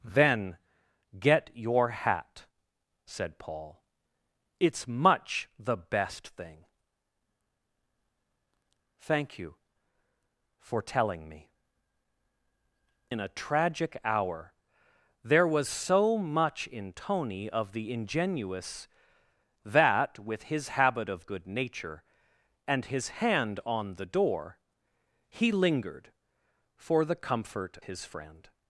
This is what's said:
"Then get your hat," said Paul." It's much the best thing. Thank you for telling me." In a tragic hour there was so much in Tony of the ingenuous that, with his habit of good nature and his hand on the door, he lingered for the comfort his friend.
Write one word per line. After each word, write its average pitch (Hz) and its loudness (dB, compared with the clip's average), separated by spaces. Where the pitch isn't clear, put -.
"Then 113 4
get 143 4
your 120 2
hat," - -2
said 82 -8
Paul." 78 -12
It's - 2
much 135 2
the 117 -2
best - -2
thing. 80 -16
Thank 147 -4
you 80 -12
for - -4
telling 92 -2
me." 78 -20
In 120 -6
a 98 -4
tragic 160 -2
hour 95 -2
there 160 6
was 151 2
so 208 2
much 160 -2
in 98 -10
Tony 110 -4
of 107 -2
the 110 -6
ingenuous 117 -4
that, 127 4
with 107 -6
his 151 -4
habit 117 4
of 90 -6
good 92 -8
nature 98 -6
and 135 0
his 131 -4
hand 135 0
on 107 -4
the 92 -8
door, 95 -2
he 233 2
lingered 151 0
for 160 2
the 170 -2
comfort 104 -4
his - -12
friend. 78 -14